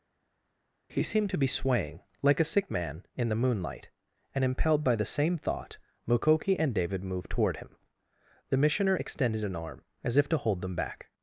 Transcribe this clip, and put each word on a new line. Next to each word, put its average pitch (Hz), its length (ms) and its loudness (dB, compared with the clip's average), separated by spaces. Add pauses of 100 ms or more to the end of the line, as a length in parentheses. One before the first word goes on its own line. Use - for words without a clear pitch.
(920)
He 139 120 0
seemed 208 260 0
to 180 80 -2
be 139 100 2
swaying, 98 540 0 (200)
like 143 200 4
a 156 100 0
sick - 180 0
man, 85 360 -4 (100)
in 117 140 -2
the 110 140 0
moonlight, 92 460 -2 (460)
and 131 80 0
impelled 147 400 2
by 123 140 2
the 104 80 0
same 160 320 0
thought - 400 -6 (280)
Mukoki 156 540 2
and 139 160 0
David 90 260 0
moved 92 280 -4
toward 101 280 2
him. - 200 -14 (720)
The 135 80 0
Missioner 180 400 2
extended 110 500 -2
an 95 100 -4
arm, 80 280 -8 (200)
as 123 140 0
if 143 140 2
to 156 80 2
hold 92 240 0
them 92 120 -4
back. - 360 -6 (120)